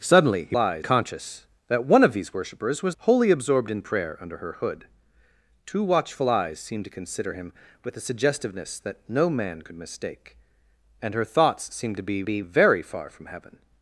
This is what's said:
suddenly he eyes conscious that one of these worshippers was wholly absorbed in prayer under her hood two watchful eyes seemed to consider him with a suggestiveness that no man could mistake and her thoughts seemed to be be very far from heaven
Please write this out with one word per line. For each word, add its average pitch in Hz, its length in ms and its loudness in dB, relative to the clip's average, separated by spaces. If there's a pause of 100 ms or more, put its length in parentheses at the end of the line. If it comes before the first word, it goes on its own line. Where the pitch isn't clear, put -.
suddenly 127 420 6
he - 120 -4
eyes 90 280 0
conscious - 640 -2 (240)
that 123 160 0
one 233 180 8
of 147 80 6
these 101 220 -4
worshippers 107 500 -6
was 180 160 -4
wholly 240 320 4
absorbed 131 380 2
in 107 120 -4
prayer 87 400 -4
under 82 160 -12
her 85 160 -10
hood 92 320 -8 (800)
two 208 180 -4
watchful 165 460 0
eyes 87 280 0
seemed 107 280 -10
to - 120 -14
consider 95 360 -8
him 87 180 -12 (320)
with 123 140 -10
a 127 40 -12
suggestiveness 113 760 -4
that - 200 -10 (100)
no 147 200 0
man 98 320 -4
could 85 160 -18
mistake - 640 -12 (640)
and 107 120 -6
her 113 100 -2
thoughts - 500 0
seemed 110 220 -6
to 98 60 -8
be 98 200 -4
be 104 180 -4
very 98 420 4
far 78 280 -10
from - 160 -20
heaven - 340 -16 (220)